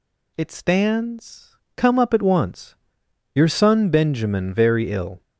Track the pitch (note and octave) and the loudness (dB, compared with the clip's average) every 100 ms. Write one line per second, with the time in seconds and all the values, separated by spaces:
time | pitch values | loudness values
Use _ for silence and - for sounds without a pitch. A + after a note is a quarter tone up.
0 | _ _ _ - D#3 - - F#3 G#3 A3+ | _ _ _ -10 -10 -6 -2 0 0 -2
1 | A#3 A#3 - - _ _ _ - B3 B3 | -6 -12 -18 -20 _ _ _ 0 2 2
2 | A#3+ A3+ G3 F#3 F#2 - - _ _ _ | 2 2 2 2 0 -8 -20 _ _ _
3 | _ _ _ C#3 D#3+ - G#3 A3 G3+ D#3 | _ _ _ 0 0 2 2 2 2 2
4 | D#3 B2+ G#2+ G2 F#2 G2 A#2 A#2 A2+ G2+ | 0 -2 -2 -4 -4 0 2 2 -2 -6
5 | F2+ G2 _ | -8 -12 _